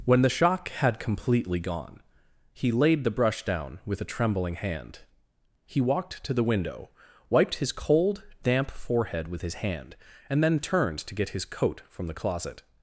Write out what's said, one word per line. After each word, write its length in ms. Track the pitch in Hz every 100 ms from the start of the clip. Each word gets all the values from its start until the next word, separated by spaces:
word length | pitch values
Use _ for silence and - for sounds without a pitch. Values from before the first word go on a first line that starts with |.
When 160 | - 127
the 80 | 127
shock 400 | - 175 185 -
had 300 | - 131 110
completely 600 | - 104 - 123 - 87
gone 420 | 90 85 60 - _ _ _ _ _
he 180 | - 127
laid 320 | 117 156 160
the 80 | 120
brush 320 | 117 113 -
down 360 | - 87 69 -
with 160 | - 101
a 40 |
trembling 500 | 107 - 113 95 90
hand. 440 | 85 101 78 58 - - _ _ _ _ _
He 140 | _ 139
walked 440 | 123 151 185 -
to 80 | -
the 100 | 120
window, 460 | 117 107 82 60 - _ - - _
wiped 260 | 151 180
his 160 | - 135
cold, 540 | - - 156 190 202 - -
damp 260 | 120 127 143
forehead 580 | - - 120 110 82 80
with 140 | 87
his 140 | 87
hand 400 | - 104 80 - - - - -
and 140 | 139
then 160 | 160 160
turned 400 | - 185 113 76
to 140 | -
get 160 | 98 98
his 140 | 95
coat 380 | - - 107 - -
from 180 | - 87
the 80 |
closet. 480 | 80 104 87 76 - _ _